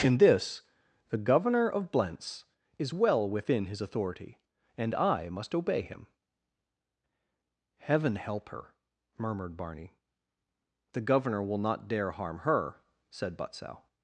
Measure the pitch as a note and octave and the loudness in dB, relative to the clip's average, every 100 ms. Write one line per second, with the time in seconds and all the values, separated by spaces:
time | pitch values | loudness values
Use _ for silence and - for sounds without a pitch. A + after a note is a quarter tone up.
0 | C3 B2 F#3+ G2 - - _ _ _ _ | 6 8 8 8 2 -12 _ _ _ _
1 | _ A2 G#2+ C#3+ A3+ A#3+ A#3 G#3 F#3 C3 | _ -2 4 4 4 2 2 0 0 0
2 | F#2 E2 - - - _ _ - C#3 E3+ | 0 -4 -12 -14 -18 _ _ -8 -6 0
3 | A3+ C3+ G2+ G#2 - B2 F#2 G2+ G#2 A2+ | 2 2 2 -2 0 0 0 -6 -4 -2
4 | F#2+ - - - _ _ _ - A2+ - | -4 -6 -14 -18 _ _ _ -6 -4 0
5 | F#3+ G#2+ E2+ F2+ - E3+ F3 D3 F#2+ - | 0 0 -4 -8 -4 -4 -2 -2 -4 -14
6 | - _ _ _ _ _ _ _ _ _ | -18 _ _ _ _ _ _ _ _ _
7 | _ _ _ _ _ _ _ _ - D#3 | _ _ _ _ _ _ _ _ 0 2
8 | D#3 G2+ - G#2+ - - - _ _ _ | 2 -2 -4 -8 -8 -14 -14 _ _ _
9 | _ - A2+ G2+ F2+ E2+ E2+ D#2 E2 _ | _ -8 -4 -4 -6 -8 -8 -10 -16 _
10 | _ _ _ _ _ _ _ _ _ B2+ | _ _ _ _ _ _ _ _ _ -4
11 | A2 C3+ B2+ G#2 G2+ G#2 G#2+ - G#2 A2 | 2 2 4 0 0 0 0 -2 -2 -2
12 | F#2+ F2 F2 D#2+ - C#3 D2 - _ _ | -2 -4 -6 -4 0 0 0 -10 _ _
13 | _ - F#2+ E2+ - - - - _ _ | _ -8 -8 -6 -10 -10 -14 -14 _ _